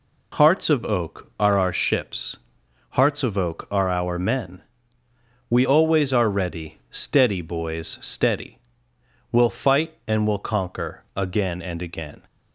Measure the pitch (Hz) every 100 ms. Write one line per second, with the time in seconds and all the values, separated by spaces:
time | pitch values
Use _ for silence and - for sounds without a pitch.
0 | _ _ _ - 151 190 - 135 110 98
1 | 82 - - - 104 101 92 87 - 101
2 | - - - - _ _ _ _ _ -
3 | 139 147 123 101 87 80 - 101 95 90
4 | 90 87 92 127 95 87 _ _ _ _
5 | _ _ _ _ _ 123 127 147 160 160
6 | 139 127 113 101 90 82 78 - _ -
7 | - 143 123 92 82 85 82 82 80 -
8 | - - 120 104 - _ _ _ _ _
9 | _ _ _ 117 120 - 139 139 165 _
10 | - 110 107 101 - 107 92 - 82 -
11 | _ 101 95 101 95 87 87 85 87 82
12 | 76 - _ _ _